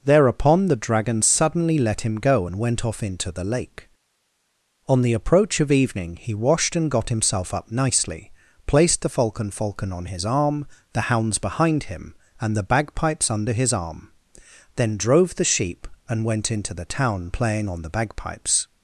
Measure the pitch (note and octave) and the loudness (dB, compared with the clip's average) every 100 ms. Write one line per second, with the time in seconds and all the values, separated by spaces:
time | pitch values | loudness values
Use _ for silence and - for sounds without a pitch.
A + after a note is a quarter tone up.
0 | C3 D3+ C3 - C#3+ E3+ F#3+ B2 - A2 | 6 6 6 4 4 4 4 0 2 0
1 | A2 A2+ - - D#3+ E3+ E3 D#3 A2+ G#2 | 2 2 2 4 2 2 2 2 2 0
2 | A#2 G#2+ C3+ C3 F2 F#2+ A#2+ A#2 A#2 - | -2 0 2 2 0 -2 -2 0 -2 -4
3 | G#2+ F2+ G2+ F2 F#2 B2 F2 - - _ | -6 -6 -8 -6 -4 -4 -6 -16 -20 _
4 | _ _ _ _ _ _ _ _ - C3 | _ _ _ _ _ _ _ _ 0 2
5 | A#2+ A2+ - F3+ G#3+ - C#3+ C#3 B2+ G#2 | 4 0 4 4 4 0 2 4 2 -2
6 | E2+ F2 - G#2 A#2+ D#3+ - E3+ D#3 A#2+ | -10 -10 -8 -2 2 2 0 -2 0 0
7 | - A2+ - G2 F2+ F#2 - A2+ C3+ - | -2 -2 0 -2 -4 -8 -4 -2 0 0
8 | - D#2+ - - _ _ - D3 E3+ - | -2 -8 -14 -20 _ _ 2 4 4 2
9 | E3 - A#2 - G#2 - G#2+ - G2 F2+ | -2 0 -2 -2 -6 -4 -6 -4 -6 -6
10 | F2 F2+ G2+ C3+ D3 D3 C#3+ - _ A#2 | -8 -6 -2 0 0 -2 -8 -18 _ -6
11 | - A#2 A2 G#2 G2+ - E3 D3+ - E2+ | 0 0 0 -2 -4 0 0 0 -4 -12
12 | D2 - _ - A2 G#2+ G2 C3 D3 - | -14 -20 _ -8 -2 -2 2 0 0 -2
13 | D#3+ D#3 - G#2+ G#2+ A2 B2+ A2 E2 D#2+ | -2 -2 -2 -2 -2 0 0 -2 -6 -12
14 | - _ _ - - - _ - A2+ G#2 | -18 _ _ -20 -20 -20 _ -2 -2 0
15 | A2 D3+ F#3 - - - F#2 - - - | 4 4 4 0 -2 0 -2 -6 -14 -16
16 | - A2+ A2+ A2 G#2 G#2+ - F2 F2 - | -6 -2 -2 -2 -2 -4 -6 -10 -8 -2
17 | C3 G2 F2 - A2+ G#2+ G#2 F2 D#2+ G#2+ | 0 -2 -6 -2 -2 -2 -4 -6 -6 -4
18 | A2 - - - - - - _ | -4 -8 -12 -10 -2 -2 -4 _